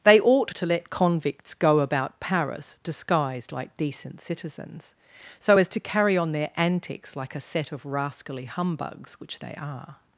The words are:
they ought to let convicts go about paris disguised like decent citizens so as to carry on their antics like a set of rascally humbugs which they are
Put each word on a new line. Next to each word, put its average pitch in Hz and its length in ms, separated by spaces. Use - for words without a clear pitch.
they 214 160
ought 254 360
to - 100
let 170 240
convicts 170 640
go 151 240
about 135 400
paris 151 640
disguised 147 680
like - 260
decent - 440
citizens - 720
so 202 200
as 185 120
to - 120
carry 208 360
on 165 160
their 151 240
antics 175 600
like 131 180
a 143 60
set - 320
of 139 120
rascally 139 640
humbugs 165 760
which - 200
they 113 180
are 143 380